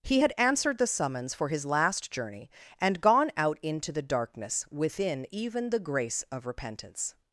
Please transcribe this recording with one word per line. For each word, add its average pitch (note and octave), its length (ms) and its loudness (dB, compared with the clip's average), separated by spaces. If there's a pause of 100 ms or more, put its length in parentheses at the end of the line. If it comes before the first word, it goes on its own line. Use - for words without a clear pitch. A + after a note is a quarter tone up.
He C4+ 180 4
had D4 180 4
answered C4 400 2
the A#3+ 100 2
summons C3 480 -2
for D3 140 -2
his D3 160 -2
last D3+ 460 2
journey G#2+ 380 -8 (300)
and F#3 220 2
gone C4 360 6
out D#3 240 2
into D#3 300 -4
the D3+ 100 -2
darkness A#2+ 720 -4
within D3+ 600 -2
even A#3 380 -4
the A3+ 100 2
grace C#3 520 -2
of B2 160 -8
repentance. A2 680 -8 (180)